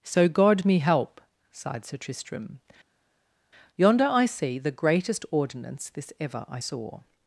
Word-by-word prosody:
So 175 -1 +4
God 195 +3 +4
me 190 -2 +5
help, 150 - 0 0.3
sighed - - -10
Sir - - -10
Tristram, - - -11 1.2
yonder 220 +9 +6
I 250 -2 +4
see 150 - -4
the 150 +2 -4
greatest 170 - 0
ordinance 140 -2 -4
this 145 -1 -13
ever 120 -6 -7
I 125 - -11
saw. 120 -2 -9
160 Hz, 140 wpm, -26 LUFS, 135-195 Hz, 1.2 s, yonder